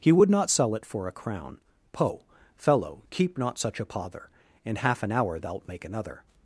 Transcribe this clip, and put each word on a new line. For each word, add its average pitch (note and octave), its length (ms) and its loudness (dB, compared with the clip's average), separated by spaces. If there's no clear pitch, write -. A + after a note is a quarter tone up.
He D#3 100 6
would F#3 200 8
not G3+ 180 2
sell A2+ 240 2
it A2 120 -6
for F#2+ 220 -6
a F#2 40 -6
crown. F2+ 500 -8
Poh! A2+ 320 -2
fellow, F#2 540 0
keep F3+ 260 0
not B2 220 -4
such - 200 -4
a G#2+ 60 -6
pother; - 460 -10
In A2 120 -4
half B2 260 0
an G#2 80 -2
hour G#2 280 0
thou'lt F2 280 -10
make F2+ 180 -12
another. F2+ 380 -10